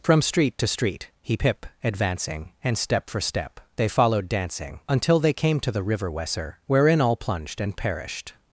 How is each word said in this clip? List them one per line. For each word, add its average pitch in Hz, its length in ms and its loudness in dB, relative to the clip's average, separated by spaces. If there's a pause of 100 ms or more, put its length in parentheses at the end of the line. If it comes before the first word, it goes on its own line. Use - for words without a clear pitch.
From 156 180 6
street 143 360 2
to 113 100 0
street - 440 -4 (100)
he 113 160 -2
pip - 320 0 (160)
advancing, 92 680 -4 (100)
And 120 160 0
step - 320 -2
for 107 100 -4
step - 400 -6 (160)
they 110 120 2
followed 110 400 2
dancing, 85 600 -6
Until 156 320 4
they 151 120 4
came 156 280 0
to 120 120 -2
the 101 100 -2
river 98 280 -2
Weser, 80 440 -6 (120)
Wherein 147 340 4
all 120 160 4
plunged 82 440 -6
and 101 160 -2
perished! - 580 -6 (200)